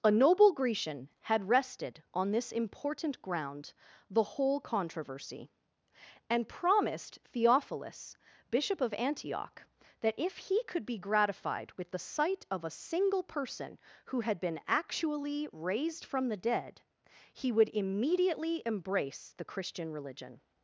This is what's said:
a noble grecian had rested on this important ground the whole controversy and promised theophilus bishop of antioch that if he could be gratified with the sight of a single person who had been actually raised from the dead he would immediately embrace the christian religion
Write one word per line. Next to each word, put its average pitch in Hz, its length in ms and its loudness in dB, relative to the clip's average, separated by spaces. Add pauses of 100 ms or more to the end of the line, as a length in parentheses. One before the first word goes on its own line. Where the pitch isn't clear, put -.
a 202 60 6
noble 349 420 8
grecian 202 580 -4 (120)
had 214 260 0
rested 208 540 0 (100)
on 190 200 0
this 226 200 0
important 285 720 -4
ground 147 520 -6 (360)
the 208 240 2
whole 277 260 2
controversy 160 920 -6 (760)
and 240 200 0
promised 339 800 0
theophilus 233 920 0 (340)
bishop 294 300 0
of 226 140 0
antioch 233 680 -4 (360)
that 220 160 2
if 359 220 -2
he 415 260 0
could 233 220 -6
be 240 120 -4
gratified 185 760 0
with - 160 -8
the 185 60 -4
sight - 520 -2
of 175 140 -4
a 160 60 -4
single 370 540 0
person - 540 -8 (280)
who 254 160 -2
had 196 180 -2
been 165 260 -2
actually 294 840 -2
raised 214 540 -4
from 262 240 -2
the 208 80 -2
dead 175 420 -2 (540)
he 254 180 -2
would 214 220 6
immediately 311 920 0
embrace 190 720 -2
the 160 80 -10
christian - 480 -6
religion 135 480 -10 (240)